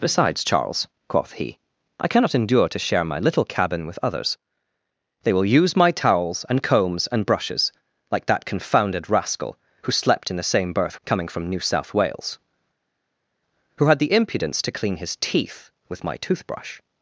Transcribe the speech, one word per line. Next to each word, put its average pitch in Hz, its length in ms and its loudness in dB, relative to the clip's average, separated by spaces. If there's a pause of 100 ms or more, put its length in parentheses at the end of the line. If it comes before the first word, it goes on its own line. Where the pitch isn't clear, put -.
'Besides, 147 420 0
Charles,' - 440 0 (200)
quoth - 260 -2
he, - 240 -8 (420)
'I - 80 -2
cannot 233 280 2
endure 113 320 4
to - 120 -6
share 90 260 0
my 78 140 -4
little 123 260 2
cabin 87 400 -2
with 82 160 -10
others; 87 360 -4 (880)
they 117 80 2
will 95 140 4
use 147 300 4
my 175 160 4
towels, 90 580 0
and 113 140 0
combs, 92 480 2
and 113 120 0
brushes, - 480 0 (380)
like - 160 -2
that - 200 0
confounded 98 680 0
rascal - 480 -2 (240)
who - 80 -2
slept - 400 0
in 92 60 -2
the - 140 -4
same 92 220 0
berth 85 320 -2
coming 90 240 0
from 87 200 -6
New 92 120 -2
South - 340 -2
Wales, 92 440 -2 (1400)
who 147 100 4
had 151 120 6
the 147 140 0
impudence 127 500 0
to - 80 -4
clean 98 260 -4
his 85 240 -8
teeth - 480 -4 (200)
with - 160 -8
my - 120 -4
toothbrush. - 680 -6 (200)